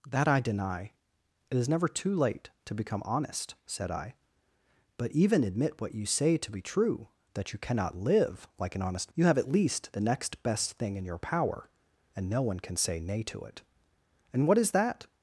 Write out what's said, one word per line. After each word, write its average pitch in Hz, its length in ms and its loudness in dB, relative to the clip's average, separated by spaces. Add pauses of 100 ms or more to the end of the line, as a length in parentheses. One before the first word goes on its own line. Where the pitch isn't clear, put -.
"'That 131 180 2
I 143 120 6
deny. 98 520 -2 (600)
It 131 60 2
is 123 120 2
never 165 180 2
too 196 280 -2
late 135 340 0 (160)
to 110 100 -6
become 107 300 -2
honest,' - 500 -4 (100)
said - 260 -6
I. 80 240 -6 (800)
'But 120 140 -2
even 190 320 4
admit 110 360 -2
what 110 140 -4
you 107 120 -4
say 156 320 2
to - 140 -6
be 101 100 -6
true 196 480 -2 (260)
that - 180 -6
you - 60 -10
cannot 107 360 0
live 127 520 2 (120)
like 92 160 -4
an 95 60 -2
honest 92 340 -4
you 165 100 4
have 160 140 6
at 123 120 0
least 175 420 0
the 101 80 -4
next - 440 0
best - 340 -2
thing 101 160 -4
in 95 100 -6
your 85 140 -6
power, - 520 -4 (460)
and 95 140 -4
no 123 140 0
one 98 160 -2
can 90 180 -8
say 85 220 -2
nay 98 240 -4
to - 180 -8
it.' - 200 -16 (720)
"'And 135 140 2
what 208 120 6
is 220 120 2
that?' 214 360 0 (160)